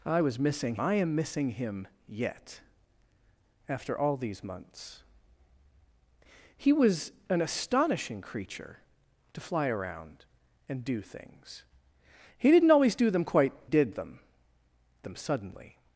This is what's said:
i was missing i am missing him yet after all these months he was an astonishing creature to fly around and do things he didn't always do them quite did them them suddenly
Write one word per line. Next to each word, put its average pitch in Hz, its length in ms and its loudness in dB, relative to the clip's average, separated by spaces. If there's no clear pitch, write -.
i 165 160 2
was 127 180 0
missing 139 400 -2
i 175 160 0
am 165 200 0
missing 147 360 -2
him 104 360 -8
yet - 520 -8
after 135 300 -6
all 143 180 0
these 117 280 -6
months - 580 -14
he - 160 2
was 233 400 2
an 175 120 2
astonishing 190 800 -2
creature - 580 -10
to 156 60 -10
fly 151 280 -4
around 90 580 -6
and 131 140 -6
do 120 180 -4
things - 600 -18
he 269 140 6
didn't 330 200 8
always 277 240 8
do 226 140 2
them 180 140 2
quite 139 300 2
did 139 300 2
them 76 240 -10
them 95 120 -12
suddenly - 640 -8